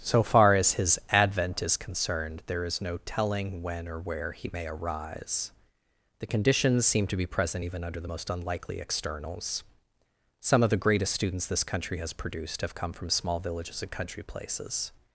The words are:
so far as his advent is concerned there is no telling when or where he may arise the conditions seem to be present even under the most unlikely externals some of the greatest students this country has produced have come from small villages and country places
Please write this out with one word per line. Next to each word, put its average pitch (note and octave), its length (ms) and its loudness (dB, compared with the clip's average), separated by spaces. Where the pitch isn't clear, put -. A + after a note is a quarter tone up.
so A#2 200 4
far G#2 320 8
as F#2+ 180 4
his F2+ 240 2
advent G2 500 4
is - 160 0
concerned D#2+ 720 -4
there F2 180 -2
is E2+ 160 -4
no F2 240 -4
telling G2+ 560 -2
when E2+ 260 -6
or D#2+ 120 -6
where D#2+ 320 -4
he - 200 -8
may E2+ 140 -6
arise D#2+ 840 -6
the - 80 -8
conditions B2 580 4
seem G#2 220 4
to G2 100 0
be F2+ 80 2
present F2 400 -2
even F2 200 -6
under E2+ 160 -6
the E2 80 -8
most E2 240 -6
unlikely F2 500 -4
externals D#2 840 -6
some B2 240 4
of A2+ 80 6
the A2 60 6
greatest G2+ 380 2
students F#2 320 -2
this - 180 -2
country F2+ 340 -4
has E2 140 -6
produced E2 480 -6
have - 140 -4
come E2 180 -6
from E2+ 180 -8
small E2+ 300 0
villages E2+ 420 -6
and F#2+ 80 -8
country - 320 -8
places - 680 -8